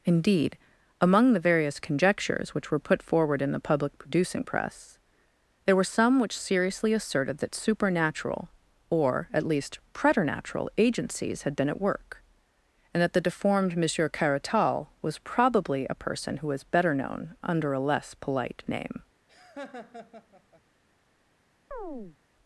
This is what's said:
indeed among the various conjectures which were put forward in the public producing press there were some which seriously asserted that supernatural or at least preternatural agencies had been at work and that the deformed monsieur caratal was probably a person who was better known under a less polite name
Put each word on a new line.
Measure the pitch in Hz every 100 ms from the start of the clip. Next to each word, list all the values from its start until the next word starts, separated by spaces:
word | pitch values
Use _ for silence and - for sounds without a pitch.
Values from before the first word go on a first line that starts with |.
indeed | - 170 165 185 135 - _ _ _ _
among | 180 196 254
the | 202
various | 170 165 147 -
conjectures | - 143 185 208 - - -
which | 147 -
were | 151
put | - 190
forward | - 165 156 139
in | 143
the | 143
public | - 147 143 _
producing | 139 160 185 -
press | - - 52 - - _ _ _ _ _ _ _
there | -
were | 190
some | 185 - 233 269
which | 214 -
seriously | - 185 185 - 220
asserted | 220 - 139 135 147
that | -
supernatural | - - 214 202 170 160 - - - 175 _ _ _ _
or | 165 135 127 -
at | 156
least | 156 147 - - _
preternatural | - 285 302 147 - - - - -
agencies | 233 233 - - - -
had | 147
been | 143 139
at | -
work | 196 - - - _ _ _ _ _ _ _
and | 170
that | 175
the | 180
deformed | 175 - 202 196 190 170
monsieur | 160 - 151
caratal | - 156 143 - 226 151 131 151 _
was | 156 -
probably | - - 254 233 165 135 131
a |
person | - - - - 151
who | 151
was | 139
better | - 175 175
known | 139 - - 160 -
under | - 165 147
a | 135
less | 139 143 -
polite | - - 135 120 - -
name | - - - - _ _ _ - 285 269 254 220 233 214 226 _ 190 _ 165 _ _ _ _ _ _ _ _ _ _ _ 523 381 262 190 147 _ _